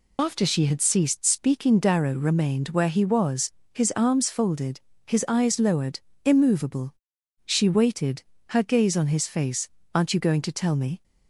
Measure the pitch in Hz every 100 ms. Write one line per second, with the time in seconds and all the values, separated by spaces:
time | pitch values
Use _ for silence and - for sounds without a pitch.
0 | _ - 311 - 185 - 147 147 - 196
1 | 151 - - - 262 277 262 214 196 175
2 | 143 131 147 165 147 135 139 170 170 170
3 | 196 233 165 131 - - _ - 233 -
4 | 240 262 254 - 214 151 135 131 _ -
5 | - 226 - 233 240 226 220 160 135 -
6 | - - 269 277 277 185 143 139 131 _
7 | _ _ _ _ - - 202 196 233 -
8 | 143 135 _ - - 233 - 247 208 175
9 | 147 156 - 170 135 127 - - - 170
10 | 170 185 170 156 151 - 180 147 131 170
11 | _ _